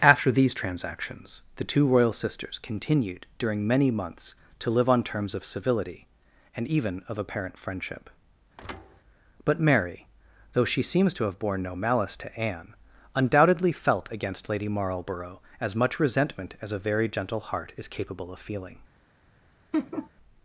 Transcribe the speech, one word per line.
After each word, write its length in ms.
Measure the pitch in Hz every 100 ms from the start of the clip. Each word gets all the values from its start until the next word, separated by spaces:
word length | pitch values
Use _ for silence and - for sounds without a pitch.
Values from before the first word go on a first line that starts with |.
After 280 | 147 156 139
these 240 | 120 131
transactions 880 | - 101 87 85 80 - - - - - -
the 60 |
two 220 | - 143
royal 260 | 143 127 117
sisters 460 | - 110 - - -
continued 720 | - 104 - 151 104 90 - -
during 300 | 117 104 104
many 240 | 131 139
months 420 | 110 90 - - - - -
to 140 | -
live 180 | 113 123
on 140 | 123
terms 320 | 110 107 101
of 100 | 98
civility 640 | - 101 120 117 90 - - _ _ _ _
and 120 | - 117
even 360 | 156 110 90 -
of 120 | 110
apparent 360 | 101 110 92
friendship. 540 | - - 95 - - - _ _ _ _ - - - - - _ _ _ _
But 160 | - 160
Mary, 480 | 156 127 87 - - _ - - -
though 140 | -
she 180 | 113 -
seems 300 | - 175 190
to 80 | -
have 160 | 107 90
borne 240 | 107 95
no 140 | 92 90
malice 400 | 107 123 98 -
to 200 | 113 -
Anne, 380 | 113 85 101 - - - -
undoubtedly 560 | 135 127 147 165 180 180
felt 380 | - - 101 -
against 400 | 110 101 95 -
Lady 180 | 107 104
Marlborough 720 | 104 95 92 87 87 90 92 - -
as 160 | 113 104
much 240 | 123 -
resentment 560 | 147 131 147 - 90 -
as 80 | 104
a 80 | 101
very 280 | 104 107 113
gentle 340 | 107 95 110
heart 300 | - 92 - -
is 100 | -
capable 460 | - 98 92 90
of 60 | 92
feeling. 400 | - 104 92 - - _ _ _ _ _ _ _ _ 311 - 320 - _ - _